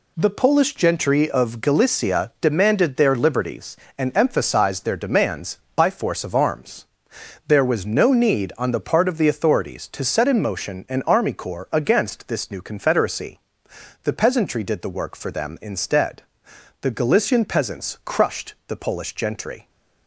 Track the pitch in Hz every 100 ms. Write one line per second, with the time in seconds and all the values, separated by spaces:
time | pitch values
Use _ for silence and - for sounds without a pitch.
0 | _ - 202 202 269 285 277 - 170 170
1 | 143 143 151 127 120 113 143 147 247 -
2 | 101 90 92 _ 160 156 208 208 165 131
3 | 143 127 151 123 87 58 - - - -
4 | 131 185 254 - - 113 98 95 - 92
5 | 98 143 151 78 80 - _ - 175 -
6 | 104 85 98 117 139 62 - - _ _
7 | _ - - - - 147 127 117 95 117
8 | 240 247 240 117 95 - 127 117 - 160
9 | 180 160 156 147 160 127 78 60 - -
10 | 131 - 254 240 123 92 - 92 - 131
11 | - 214 190 104 - 87 92 156 147 226
12 | 107 - - 110 - 95 - 107 156 170
13 | 104 - 73 - _ _ _ - - _
14 | - - 233 254 190 117 101 101 101 90
15 | 80 - 98 78 73 80 104 95 - 147
16 | 90 - _ _ _ - - _ 139 113
17 | 120 190 - 240 214 165 113 78 - -
18 | - - 208 - - - - 110 - 87
19 | 80 - 107 104 76 65 _ _ _ _